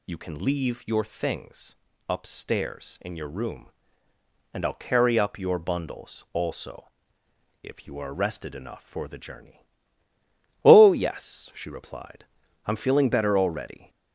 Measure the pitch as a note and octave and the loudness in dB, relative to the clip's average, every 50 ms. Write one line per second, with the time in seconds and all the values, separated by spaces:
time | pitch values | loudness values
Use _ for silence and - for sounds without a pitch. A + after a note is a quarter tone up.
0 | _ - E2+ - - F2 D#2 D2 F2+ B2+ D3 C#3 C3+ B2 A#2+ - - - A2+ G#2+ | _ -10 -10 -8 -8 -10 -8 -4 -2 -2 -2 -2 -2 -4 -4 -6 -6 -2 -2 -2
1 | G#2+ - - - - C#3 G2 D2 - - - - - - - _ _ _ _ _ | -2 -4 -8 -6 -4 -4 -4 -6 -10 -16 -18 -16 -16 -16 -18 _ _ _ _ _
2 | _ - F#2 - - - - - - - A#2 G#2 E2+ B1 G#1 - - - - - | _ -6 -6 -6 -6 -10 -10 -10 -4 -2 -2 -2 -2 -6 -8 -10 -12 -12 -12 -10
3 | - F2+ F2 D#2+ D#2 C#2+ D#2 F#2+ A#2+ G#2+ D2 B1 A#1 - _ _ _ _ _ _ | -12 -10 -8 -8 -8 -8 -6 -4 -4 -4 -6 -10 -14 -20 _ _ _ _ _ _
4 | _ _ _ _ _ _ _ _ _ _ - G#2 E2+ D2+ - _ - - B2+ B2 | _ _ _ _ _ _ _ _ _ _ -8 -4 -4 -4 -4 _ -6 0 2 4
5 | B2 A#2+ A#2+ A2+ G#2 G2+ - - F#2 F#2 F2+ F2 E2 F#2 F2 F2 E2 C#2+ A#1+ A1 | 4 4 4 2 0 0 -2 -6 -2 -2 -2 -2 0 -2 -2 -2 -4 -6 -10 -12
6 | - - - - - _ _ E2+ F2 E2+ - - - - - - - _ _ _ | -12 -14 -14 -16 -18 _ _ -2 -2 -2 -4 -6 -10 -10 -12 -14 -18 _ _ _
7 | _ _ _ _ _ _ _ _ _ _ _ _ - - - - - C#2+ C#2 C#2+ | _ _ _ _ _ _ _ _ _ _ _ _ -18 -18 -18 -16 -16 -12 -10 -8
8 | C#2+ C2+ C#2+ E2 F#2+ G#2+ - - - D2+ C2+ C2+ C2 B1+ - - _ - - E2+ | -8 -8 -4 -2 -2 -2 -2 -6 -10 -10 -10 -12 -12 -12 -14 -16 _ -10 -8 -8
9 | D2+ C#2+ C#2+ C#2 - - C2 A1+ - - - - _ _ _ _ _ _ _ _ | -8 -8 -10 -14 -12 -14 -14 -16 -18 -20 -20 -20 _ _ _ _ _ _ _ _
10 | _ _ _ _ _ _ _ _ _ _ _ _ _ C3+ E3 G#3+ A3 G3+ F3+ B2+ | _ _ _ _ _ _ _ _ _ _ _ _ _ 12 12 12 12 10 8 4
11 | F#2 D2 - - - - - - - - - - - - C#2+ C2+ - - - B1 | -2 -4 -4 -6 -10 -10 -10 -10 -12 -14 -14 -14 -14 -12 -12 -12 -12 -12 -14 -14
12 | - - - - - _ _ _ _ _ _ _ _ - A2 - - C3 C3+ D3 | -12 -14 -18 -20 -20 _ _ _ _ _ _ _ _ -6 -6 -2 0 0 2 2
13 | C#3+ A#2+ B2 A#2 G#2+ G#2 G2+ G2 F#2+ F2+ D#2+ D2 A#1+ G#1+ G1+ - - - _ _ | 2 4 2 2 2 4 4 4 2 2 0 -6 -10 -10 -14 -20 -20 -20 _ _
14 | _ _ | _ _